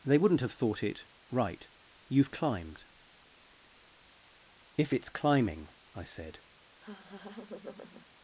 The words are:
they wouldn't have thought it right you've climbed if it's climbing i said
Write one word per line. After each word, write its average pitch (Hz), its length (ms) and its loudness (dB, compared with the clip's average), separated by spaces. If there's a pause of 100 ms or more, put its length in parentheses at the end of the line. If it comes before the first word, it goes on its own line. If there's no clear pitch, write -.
they 139 120 6
wouldn't 175 240 6
have 123 120 -4
thought 107 300 0
it - 220 -4 (240)
right 120 380 -2 (400)
you've 139 240 4
climbed 87 540 -4 (1900)
if 147 180 2
it's 123 160 -2
climbing 107 640 2 (240)
i 85 80 -8
said 80 380 -12 (1800)